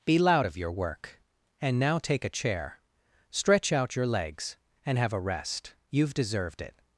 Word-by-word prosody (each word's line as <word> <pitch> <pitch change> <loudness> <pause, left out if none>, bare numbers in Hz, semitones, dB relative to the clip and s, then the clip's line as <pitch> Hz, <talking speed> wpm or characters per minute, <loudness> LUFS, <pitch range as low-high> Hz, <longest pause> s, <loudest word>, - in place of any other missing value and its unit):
Be 160 +1 +5
loud 175 - +6
of 90 -5 -5
your 85 -2 -4
work. 85 -3 -6 0.4
And 130 -3 +1
now 150 +5 +3
take 140 -3 -1
a - - -2
chair, - - -3 0.5
stretch 200 - +4
out 130 -3 +1
your 125 0 +1
legs 90 -10 -3 0.3
and 135 -3 0
have 120 -2 +1
a 100 - 0
rest. 95 -2 -4 0.2
You've 145 0 +2
deserved 105 - -2
it." - - -12
125 Hz, 180 wpm, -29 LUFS, 95-145 Hz, 0.5 s, loud